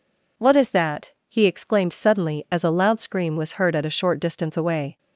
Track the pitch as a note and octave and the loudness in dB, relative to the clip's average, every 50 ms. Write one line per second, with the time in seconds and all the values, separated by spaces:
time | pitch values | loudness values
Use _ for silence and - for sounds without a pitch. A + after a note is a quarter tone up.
0 | _ _ _ _ _ _ _ _ A3 C4 C#4 C#4+ B3+ - - F#3 E3 D#3 D3 - | _ _ _ _ _ _ _ _ 4 6 6 6 4 4 0 0 0 0 -4 -8
1 | - - _ _ _ _ _ A3+ G#3+ F#3 - - - _ A3 G3+ F#3 F3 - - | -10 -18 _ _ _ _ _ 4 4 4 2 -2 -4 _ 0 0 0 0 -4 2
2 | - G#3+ G#3+ G3+ F3 D#3 D3+ D3 - _ F3+ E3+ - E3 D#3+ F3 F#3 G#3 A3+ G#3+ | 2 2 2 2 0 -4 -4 -6 -6 _ -4 -2 0 0 0 2 2 2 0 -2
3 | - - - F#3+ F3+ D#3+ D#3 D#3+ D#3 - - - F#3+ F3 D#3 D3+ D3 D#3 - - | -4 -6 -4 -4 -2 -2 -2 -4 -4 -6 -2 0 0 0 0 0 -4 -4 -4 -2
4 | - F3+ E3 D3+ E3+ E3 - - F3 D#3 - E3 D#3+ E3+ E3 D#3 C#3+ C#3 E3 _ | 0 0 0 0 -2 -4 -4 -4 -6 -4 -4 -4 -2 -2 -2 -4 -4 -8 -10 _
5 | _ _ _ | _ _ _